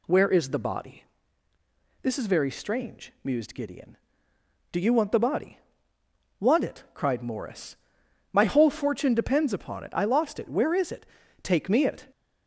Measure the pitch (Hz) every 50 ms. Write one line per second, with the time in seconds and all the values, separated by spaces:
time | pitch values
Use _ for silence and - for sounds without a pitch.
0 | _ - 175 190 196 202 190 175 139 131 135 135 107 113 98 107 - 131 - -
1 | _ _ _ _ _ _ _ _ _ _ _ _ _ _ _ _ _ _ _ _
2 | - 262 254 - 240 190 190 160 143 135 - - - - 214 262 - 196 135 -
3 | - - _ _ _ 135 127 117 107 - - - 117 92 90 - - - 120 _
4 | _ _ _ _ _ _ _ _ _ _ _ _ _ _ - 175 170 220 247 240
5 | 208 202 - 220 214 254 302 - - - - _ _ _ _ _ _ _ _ _
6 | _ _ _ _ _ _ _ _ 190 240 311 339 - - - - - _ _ -
7 | - 143 127 113 117 117 113 104 85 - - - - - - _ _ _ _ _
8 | _ _ _ _ _ _ - 196 214 196 - 285 311 294 - - 285 285 285 -
9 | - 269 233 220 - - 254 302 320 247 214 - - - 104 92 - - - -
10 | 196 214 254 294 320 - - - - - 135 180 254 320 339 381 359 - - -
11 | - - - _ _ _ _ _ - - 185 156 - - 196 262 311 - - -
12 | - - _ _ _ _ _ _ _